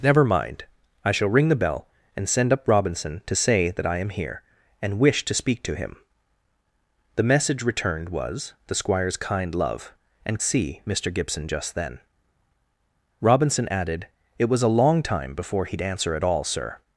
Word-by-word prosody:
"Never 145 +2 +7
mind. 120 - -1 0.4
I - - +4
shall 105 - +2
ring 140 +8 +5
the 160 - +6
bell, - - -2 0.3
and 100 - -5
send 125 +4 +3
up 135 0 +2
Robinson 90 -7 +1
to - - -2
say 95 -4 +4
that 90 - -5
I 85 +2 -1
am 95 +3 -4
here, 100 - -7 0.4
and 100 0 -3
wish 145 +1 +5
to - - -1
speak 125 -2 0
to 75 - -4
him." - - -8 1.2
The 115 - +2
message 145 -1 +3
returned 90 -8 -2
was, 85 - -6
"The - - -4
Squire's 95 -1 0
kind 95 -4 -3
love, 60 -8 -3 0.3
and - - -3
see - - 0
Mister - - -1
Gibson 75 - -4
just 75 -2 -4
then." - - -6 1.2
Robinson 125 +1 +4
added, 90 -3 -3 0.3
"It 120 - +3
was 125 +1 +2
a 115 -1 +4
long 155 +7 +6
time 70 - -4
before 95 +3 -3
he'd 85 - -7
answer 95 -2 -2
at 80 - -3
all, 90 -1 +1
sir." - - -4
100 Hz, 175 wpm, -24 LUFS, 90-125 Hz, 1.2 s, Never